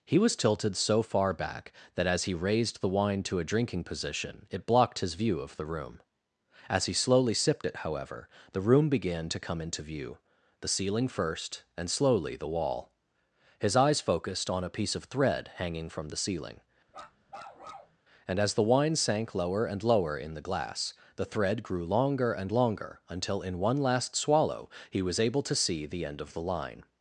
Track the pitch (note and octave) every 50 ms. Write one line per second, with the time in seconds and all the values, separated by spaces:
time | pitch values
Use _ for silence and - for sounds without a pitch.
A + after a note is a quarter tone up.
0 | _ - C3 F3 A3 A#3+ - - - A2+ G#2+ - - G#2+ F#2 - - - G#2+ A2+
1 | A2 - - G2 F#2+ F#2+ F#2 - E2 E2+ G2+ - - - _ - - - _ -
2 | F2 F2+ F2+ F2+ - G2+ F#2 E2 F2 G2 G#2+ A2+ A#2+ G#2+ - - - G2 F#2 G2+
3 | G2+ G#2 G2+ G2 F#2 - F#2+ F2+ E2 D2+ G2+ A2+ A#2+ - - F2+ D#2+ - E2+ C#2+
4 | D#2 C#2+ C#2+ - - - - - - _ - F#2+ - - A#2 B2 A#2+ - - -
5 | G2 F2 D#2+ E2+ A2 A2+ F#2 C#2+ C2+ C#2 - - D#2 D2+ E2 D#2 C2+ A#1+ A1+ -
6 | - _ _ _ _ _ _ _ _ _ _ - - - - F#2 - - F#2 -
7 | - B2+ B2+ C3 C3 A#2 G#2+ - - D#3 C#3+ - - - - - - E2 D#2 C#2
8 | C2+ - B1 A#1+ - _ - - - - - G2 F#2+ A2 B2+ C#3+ D#3 D3+ C#3 A#2
9 | F2+ F2+ E2+ E2 D#2+ E2 - F#2+ - - F2 E2 D#2+ E2 - - D2+ D2+ D#2 D2
10 | C2 A#1+ B1+ - _ _ _ _ _ _ _ _ - - - - F#2+ G2 G2+ A#2
11 | C3 B2+ - - F2+ D#2+ E2 - - - - - _ _ _ - F2 F2 - -
12 | C#3 C3+ B2 G2 D2+ C2 B1 - D2 D2 D#2+ E2 D#2+ C#2 A#1+ A#1+ - _ _ _
13 | _ _ _ _ _ _ _ _ _ _ _ _ - G#2 F#2+ B2+ C3+ D3 D3+ -
14 | - - F2+ E2 - G2+ F#2+ - - - F#2 F#2 F2+ F2 - - G#2+ - - F2
15 | - _ - B2+ C#3 A#2 D#2+ B1+ - - - - F#2 F2 E2+ D#2+ D#2+ E2 - F#2+
16 | D2+ D2+ - - - - F#2+ D#2+ C2 A1+ A1 - _ _ _ _ _ _ _ -
17 | - - _ _ _ _ - - - - - - - - - - - _ _ _
18 | _ _ - - _ - F#2 F#2+ G#2 G2+ - - G#2+ G#2+ B2 C3+ D3 D#3 D#3+ D3
19 | - - G#2+ G#2+ A2+ - - G2 F2 F2 F#2 G#2 A2+ D#2+ G2+ F#2+ G2+ A#2 A#2+ G#2
20 | F2 D2+ D2+ C2+ C2+ D#2 D#2+ D2+ C#2+ - F#2+ F2 C#2 - - - - - - _
21 | - - _ - F#2+ - - A2 G2+ F#2 G#2+ A#2+ G#2 - F#2+ F2 E2+ E2 G2 A2+
22 | C3+ C#3 C#3+ B2+ B2+ A#2 F2+ F2+ F#2+ F#2+ G#2 B2 B2+ A2+ G#3 - - - - -
23 | _ - E2+ F2+ - - G2 G2 E2 F#2+ F#2 F2 F#2 A2 C3 D3 C#3+ B2+ B2 B2+
24 | - - - - - - D3 D#3 C#3+ F2 B1+ A1 - _ - - - - - G2
25 | F#2 F2+ F2 - A2+ A#2 A2+ C#3+ C#3 - D3 - - - F2+ D#2 D2 D2 F2+ F2
26 | D#2+ D2 D2 D2 D2 - - E2+ E2 F2+ F2+ E2 C#2 B1 G#1+ A1 - _ _ _